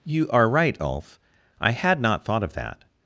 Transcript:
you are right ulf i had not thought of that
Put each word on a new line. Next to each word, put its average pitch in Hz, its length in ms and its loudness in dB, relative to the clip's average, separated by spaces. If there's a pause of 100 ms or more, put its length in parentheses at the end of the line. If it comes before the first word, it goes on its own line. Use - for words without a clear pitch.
you 156 280 -2
are 117 180 4
right 151 320 0
ulf 71 380 -6 (400)
i 110 120 2
had 160 300 0
not 110 240 0
thought 107 180 -2
of - 100 -6
that - 320 -10 (200)